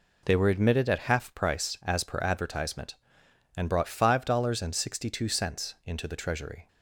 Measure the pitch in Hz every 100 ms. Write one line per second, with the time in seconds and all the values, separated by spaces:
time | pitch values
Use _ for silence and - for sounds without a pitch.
0 | _ _ - 92 98 98 110 123 123 95
1 | - 123 - - 92 73 - - - 90
2 | - - 92 92 87 76 80 - - -
3 | _ _ _ _ _ - 87 87 82 -
4 | 113 127 - 120 123 117 113 - - -
5 | 117 - 110 - 90 71 - - - 85
6 | - 82 - 78 73 - - _